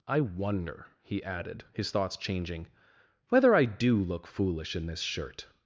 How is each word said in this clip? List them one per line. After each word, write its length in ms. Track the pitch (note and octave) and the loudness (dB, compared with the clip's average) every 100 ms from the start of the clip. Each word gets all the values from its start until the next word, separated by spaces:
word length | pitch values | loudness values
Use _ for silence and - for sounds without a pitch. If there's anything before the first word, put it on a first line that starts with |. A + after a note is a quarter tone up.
| - | 0
I 120 | C#3+ | 0
wonder," 640 | B2 F2 G2+ G2 E2 - - _ | 0 -2 -2 0 -4 -10 -18 _
he 200 | _ G2+ | _ -6
added, 400 | F#2+ F2+ F2 A2+ - | -4 -6 -6 -10 -10
his 180 | - G2+ | -6 -2
thoughts 280 | G#2 F#2+ - | 0 -2 -4
changing, 500 | - F#2 E2+ E2+ F2 _ _ _ _ _ _ | -4 -4 -4 -6 -10 _ _ _ _ _ _
"whether 240 | B3+ B3 | 4 6
I 100 | G3 | 6
do 360 | B2 G2 A#2+ A2 | 4 2 4 4
look 260 | F2+ E2+ - | 2 -4 -6
foolish 480 | - F#2+ E2 D#2+ | -2 0 0 -4
in 100 | F2 | -6
this 160 | E2 D#2 | -6 -6
shirt? 460 | - - C#2 - - _ | -6 -6 -8 -12 -20 _